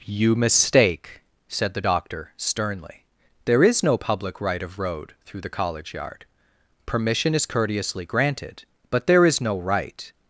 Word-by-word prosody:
"You 110 Hz, +2 st, +1 dB
mistake," 115 Hz, 0 st, +4 dB, 0.3 s
said -, -, -3 dB
the -, -, -4 dB
doctor, -, -, -3 dB
sternly; 100 Hz, -, -5 dB, 0.4 s
"there 120 Hz, +3 st, +5 dB
is 235 Hz, +2 st, +5 dB
no 160 Hz, -, +2 dB
public 100 Hz, -3 st, -5 dB
right 90 Hz, -2 st, -3 dB
of 95 Hz, +1 st, -11 dB
road 90 Hz, -5 st, -7 dB
through -, -, -13 dB
the -, -, -9 dB
College 80 Hz, -2 st, -6 dB
Yard. -, -, -11 dB, 0.6 s
Permission 115 Hz, +7 st, -1 dB
is 150 Hz, -5 st, +2 dB
courteously 105 Hz, -5 st, -3 dB
granted, 130 Hz, +10 st, -3 dB, 0.2 s
but 125 Hz, -, -2 dB
there 180 Hz, 0 st, +7 dB
is 160 Hz, -6 st, +4 dB
no 110 Hz, -6 st, -3 dB
right. 95 Hz, +1 st, -5 dB
105 Hz, 150 wpm, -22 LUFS, 95-125 Hz, 0.6 s, there